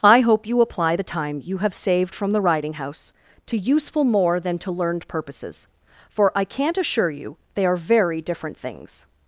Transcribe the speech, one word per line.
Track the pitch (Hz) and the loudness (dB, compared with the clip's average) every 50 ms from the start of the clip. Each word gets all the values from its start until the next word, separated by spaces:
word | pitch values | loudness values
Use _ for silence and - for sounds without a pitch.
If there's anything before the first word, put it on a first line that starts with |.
| - | 8
I | 202 226 254 | 8 8 8
hope | 240 233 220 220 - | 6 4 4 2 2
you | 208 240 240 | -2 2 2
apply | 233 233 - - 170 160 | 2 2 2 0 0 0
the | 165 175 | 0 0
time | 190 - - 170 151 147 147 147 | -2 -4 -4 -4 -4 -4 -4 -6
you | - 160 196 | -4 -6 -4
have | 175 190 208 - | -2 -2 -2 -2
saved | - - 196 180 180 185 180 - | -2 0 2 2 2 0 -2 -4
from | - 208 196 | -4 -2 0
the | 208 214 | 0 2
riding | 196 180 160 156 147 151 156 | 2 2 2 0 -2 -6 -6
house | 147 139 139 151 - - - _ _ _ _ _ _ _ | -6 -8 -8 -8 -10 -14 -16 _ _ _ _ _ _ _
to | - 240 214 | -6 -4 -2
useful | 180 226 285 302 294 - - 311 294 | 0 2 2 2 0 -2 -2 0 2
more | 247 220 202 185 170 170 180 | 4 4 4 4 2 2 0
than | 170 180 175 170 | -2 -2 -4 -4
to | - 190 | -4 -6
learned | 175 175 175 170 170 170 - - | -4 -2 -2 -2 -2 -4 -6 -6
purposes; | - 160 156 - 139 - - 87 - - - _ _ _ _ _ _ - - _ | -8 -6 -6 -6 -10 -10 -10 -10 -10 -12 -14 _ _ _ _ _ _ -20 -20 _
for | _ - 208 190 - | _ 2 2 4 4
I | 202 202 | 0 -4
can't | _ - - 277 311 339 | _ -2 -2 -2 0 0
assure | 381 349 - - 233 190 165 | -2 -2 -2 0 0 0 0
you | 147 143 131 110 - _ _ _ _ | -2 -6 -10 -12 -12 _ _ _ _
they | 202 190 | 0 0
are | 180 180 | 2 0
very | 175 160 170 233 226 190 175 165 160 | 0 2 2 4 4 4 2 -2 -4
different | 160 - 170 - - 151 - | -4 -6 -6 -4 -6 -10 -10
things. | _ - 127 101 69 67 - - - - _ _ _ _ | _ -10 -10 -10 -10 -14 -14 -14 -16 -16 _ _ _ _